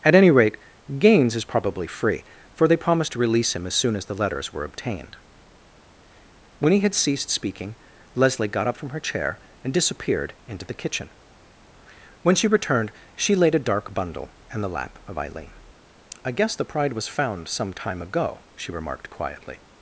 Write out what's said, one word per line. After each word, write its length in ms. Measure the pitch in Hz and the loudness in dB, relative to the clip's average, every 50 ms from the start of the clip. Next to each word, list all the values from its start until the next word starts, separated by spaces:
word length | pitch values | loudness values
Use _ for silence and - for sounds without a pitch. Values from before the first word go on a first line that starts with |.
| - | 6
At 120 | 156 160 | 8 8
any 160 | 190 196 180 | 8 8 8
rate, 260 | 143 131 110 110 - - - - - - _ - 139 | 8 8 6 4 2 -4 -20 -20 -20 -20 _ -10 -4
Gaines 380 | 139 165 214 226 175 131 117 110 | 4 6 6 8 8 6 4 2
is 100 | 117 - | -2 -6
probably 420 | - - 117 104 101 95 95 87 | -2 -2 -2 -2 0 -4 -4 -8
free, 360 | 80 - - - 110 87 - - - - - - - - | -8 -6 0 0 0 0 0 -6 -20 -20 -20 -20 -20 0
for 140 | - 160 | 2 4
they 100 | 156 165 | 4 4
promised 360 | 165 - 175 170 165 156 - - | 2 4 2 2 2 0 -2 -2
to 60 | 120 | 0
release 360 | 120 117 113 117 117 - - | 0 2 2 2 2 0 -4
him 120 | 87 90 | -4 -6
as 80 | 90 - | -4 -2
soon 200 | - - 120 107 | 0 0 0 0
as 100 | 101 - | -2 -4
the 100 | - 104 | -8 -4
letters 360 | 98 107 95 82 69 69 - | -2 -2 -2 -2 -4 -8 -8
were 120 | - 76 73 | -6 -8 -8
obtained." 540 | 73 - - - 123 104 78 65 65 - - - - - - - - - - - - - - - - - - - - - - - - - - - - - - | -8 -10 -8 -8 -6 -6 -6 -10 -16 -20 -20 -20 -20 -20 -20 -20 -20 -20 -20 -20 -20 -20 -20 -20 -20 -20 -20 -20 -20 -20 -20 -20 -20 -20 -20 -20 -20 -6 0
When 140 | 147 156 190 | 2 4 4
he 80 | 202 | 4
had 120 | 190 208 - | 2 2 0
ceased 380 | - - 147 139 135 - - | 0 0 0 -2 -2 -4 -4
speaking, 440 | - - - 101 - - 95 101 110 - - - - - - - - | -4 -4 -4 -6 -6 -8 -12 -12 -12 -16 -20 -20 -20 -20 -20 -12 0
Leslie 340 | 120 127 131 127 - 110 | 2 2 2 2 0 -4
got 200 | 104 101 101 95 | -2 -2 -2 -2
up 100 | 120 120 | -2 -2
from 160 | - 156 131 | -4 -10 -10
her 80 | 139 156 | -10 -8
chair 400 | - - - 98 73 69 - - - - - - | -8 -6 -4 -4 -4 -4 -6 -8 -18 -20 -20 -8
and 100 | - 131 | -8 -2
disappeared 600 | 131 175 - - - - - - 110 78 71 - - - - - | 0 0 0 0 -4 -4 -2 -2 0 0 -2 -6 -10 -16 -14 -14
into 180 | 107 90 95 | -12 -12 -10
the 80 | - - | -12 -12
kitchen. 380 | - - - - - - - - - - - - - - - - - - - - - - - - - - - - - | -8 -6 -6 -6 -6 -10 -10 -16 -20 -20 -20 -20 -20 -20 -20 -20 -20 -20 -20 -20 -20 -20 -20 -20 -20 -20 -20 -20 0
When 120 | _ 170 190 | _ 4 4
she 140 | - - 214 | 4 4 4
returned, 420 | 214 208 - - 139 117 110 104 - - - - - | 2 2 2 0 0 0 0 -2 -8 -16 -20 -20 -8
she 220 | - - - 202 | -4 0 0 4
laid 180 | 185 175 160 156 | 4 4 4 4
a 60 | 156 | 2
dark 340 | 120 120 101 104 - - - | 0 0 -2 -2 -2 -4 -6
bundle 360 | 104 98 - - 71 65 - - - - - | -4 -4 -4 -6 -10 -10 -12 -14 -20 -20 -10
in 80 | - 110 | -6 -6
the 80 | 104 95 | -6 -4
lap 300 | 87 71 64 - - - - | -4 -6 -8 -8 -12 -18 -16
of 120 | - 98 76 | -10 -8 -8
Eileen. 340 | 73 71 - 80 78 - - - - - - - _ _ - - _ _ - - - | -8 -8 -10 -14 -14 -16 -20 -20 -20 -20 -20 -20 _ _ -20 -20 _ _ -20 -10 -8
"I 80 | 131 | -6
guess 240 | 123 - 208 220 - | -2 -2 -2 -2 -2
the 80 | - - | -6 -6
pride 300 | - - 156 143 143 120 | -4 -2 -2 -2 -2 -2
was 120 | 110 - | -4 -8
found 400 | - - - 143 123 101 87 80 | -6 -4 -4 -2 -2 -4 -6 -8
some 260 | - - - 117 98 | -10 -6 -6 -6 -6
time 300 | 92 - - 110 92 87 | -6 -8 -8 -8 -8 -8
ago!" 380 | 85 90 - 170 156 - - - - _ - | -10 -6 -4 -4 -4 -4 -6 -10 -20 _ -16
she 160 | - - - | -14 -12 -10
remarked 380 | 87 82 80 76 65 - - - | -8 -8 -6 -8 -8 -10 -12 -18
quietly. 500 | - - 80 69 73 - - - 67 - - _ - - | -10 -8 -8 -8 -8 -10 -14 -16 -16 -16 -18 _ -20 -20